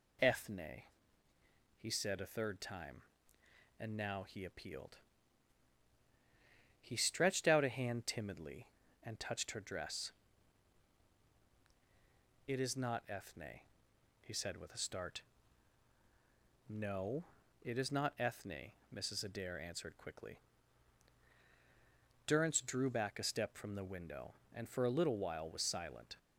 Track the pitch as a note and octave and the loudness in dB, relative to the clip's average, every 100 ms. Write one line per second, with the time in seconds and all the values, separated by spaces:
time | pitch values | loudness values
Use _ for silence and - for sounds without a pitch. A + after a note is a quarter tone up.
0 | _ - C3 - - G2 D#2 A#1+ - _ | _ 4 4 4 -4 -6 -6 -10 -14 _
1 | _ _ _ _ - _ _ _ A2+ - | _ _ _ _ -20 _ _ _ -4 -2
2 | G#2+ F#2+ G2 - A2 F#2+ - F#2 D2 B1+ | 0 -2 -2 0 0 -2 -6 -6 -8 -10
3 | - _ - - - - - _ A2+ G#2+ | -18 _ -20 -20 -20 -20 -20 _ -4 0
4 | G#2 G2 F#2 G#2 F2+ - F#2+ - - - | 0 0 -4 -6 -8 -8 -10 -8 -10 -16
5 | - _ _ _ _ _ _ _ _ _ | -20 _ _ _ _ _ _ _ _ _
6 | _ _ _ - - - - - - A#2+ | _ _ _ -20 -20 -20 -20 -20 -6 2
7 | - - F3 - - D#3 C3+ A#2 B2 A#2+ | 2 6 6 6 8 8 8 2 0 2
8 | - - G2+ E2+ D2+ C2+ - _ - _ | 0 -2 -2 -4 -8 -10 -14 _ -20 _
9 | A#2+ G#2+ - - - A2+ G2 F#2 D2+ - | -10 -6 -4 -2 0 -4 -4 -4 -2 -4
10 | - - _ _ - _ _ - _ _ | -6 -10 _ _ -20 _ _ -20 _ _
11 | _ _ _ _ _ - - _ _ - | _ _ _ _ _ -20 -20 _ _ -20
12 | - - _ _ - C3 C3 C3 B2+ A#2 | -20 -20 _ _ -2 0 2 2 0 0
13 | - G2 - - D2 - - _ _ _ | -2 -8 -8 -10 -10 -12 -18 _ _ _
14 | _ _ - A2 G2+ F2 E2+ - - F#2+ | _ _ -6 -4 -2 -4 -8 -6 -4 -2
15 | F2+ - - _ - _ _ _ _ _ | -4 -6 -14 _ -20 _ _ _ _ _
16 | - _ _ _ _ _ - G#2+ G#2 G2 | -20 _ _ _ _ _ -8 -2 0 0
17 | G2 C#3 - - _ _ B2+ A#2+ C3 C#3 | 0 -2 -6 -20 _ _ -2 0 2 2
18 | C#3+ - A#2+ - G2+ D2 C2 - - A2 | 2 2 0 0 -6 -6 -8 -16 -12 -6
19 | - G2+ G#2 G2+ F#2 F2 E2+ E2+ E2 - | -4 -2 -4 -4 -4 -4 -6 -6 -8 -10
20 | - - - - _ _ _ _ - _ | -12 -10 -12 -12 _ _ _ _ -20 _
21 | - _ - - - - - - - - | -20 _ -20 -20 -20 -20 -20 -20 -20 -20
22 | _ - - D3+ D#3+ - - B2+ C3+ A#2+ | _ -14 4 6 6 2 2 2 4 4
23 | G#2 - G#2+ - G#2 - G#2 G2+ F#2+ F#2+ | 0 0 -2 0 -2 -2 -4 -4 -4 -6
24 | E2 C#2 - - - - A2+ - B2 C3+ | -6 -8 -8 -14 -12 -10 -4 2 4 6
25 | E3+ G#2+ F#2 D#2+ E2 - - F#2 E2 A#1+ | 4 4 0 0 -4 -2 0 0 -4 -10
26 | A#1 - _ | -12 -16 _